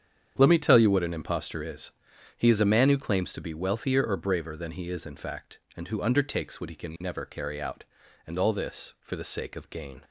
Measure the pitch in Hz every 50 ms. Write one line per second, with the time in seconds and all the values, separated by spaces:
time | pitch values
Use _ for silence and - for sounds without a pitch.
0 | _ _ _ _ _ _ _ - 135 151 170 160 - - 135 120 113 104 98 95
1 | 87 85 85 80 76 - 87 80 - - - 80 76 80 76 76 - - _ _
2 | _ _ _ - - - _ _ - 120 113 98 104 101 104 113 131 143 143 135
3 | - - 104 95 87 - - - 80 85 78 80 90 95 101 110 - 135 131 135
4 | 127 113 101 85 82 98 95 85 76 80 78 78 85 82 78 87 85 87 90 85
5 | - 80 73 - - 76 69 - _ _ - - _ _ - - - - 110 104
6 | 80 110 123 143 139 - - 92 78 - - - 90 73 - - - 82 80 -
7 | 90 90 85 - 71 - - 80 73 73 73 73 73 69 - - - _ _ _
8 | _ - _ _ _ - 85 87 92 110 104 101 82 - - - - - - _
9 | _ - 90 82 82 - - - 76 - - 80 80 _ - 85 76 71 65 -
10 | - _